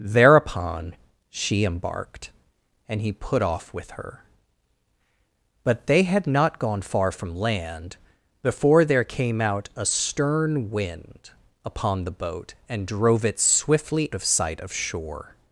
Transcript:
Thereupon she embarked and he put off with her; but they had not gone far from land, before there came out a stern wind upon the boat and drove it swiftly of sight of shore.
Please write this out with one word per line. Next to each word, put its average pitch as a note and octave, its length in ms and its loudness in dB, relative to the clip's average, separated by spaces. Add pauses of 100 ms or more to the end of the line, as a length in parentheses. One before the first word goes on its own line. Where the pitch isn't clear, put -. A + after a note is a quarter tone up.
Thereupon G2+ 920 6 (340)
she - 340 -2
embarked F2 680 -6 (580)
and G#2+ 120 -4
he G#2+ 100 -2
put A2+ 320 -2
off E2+ 280 -4
with F2 200 -10
her; - 340 -16 (1400)
but - 220 0
they D#3 160 4
had F#3+ 240 0
not C#3+ 320 2
gone G#2+ 240 -2
far F#2+ 300 0
from F2+ 260 -8
land, F2 600 -4 (440)
before D3 420 4
there C#3 200 2
came A#2 360 -2
out G#2 360 -2
a A2 100 -6
stern D3+ 880 -2
wind F#2 580 -6 (340)
upon G2 400 -2
the F2 60 -4
boat F2 460 -8 (120)
and G#2 200 -6
drove A2 360 2
it G#2+ 160 -2
swiftly - 720 0
of - 100 -8
sight - 380 -2
of G2 100 -12
shore. - 680 -8 (140)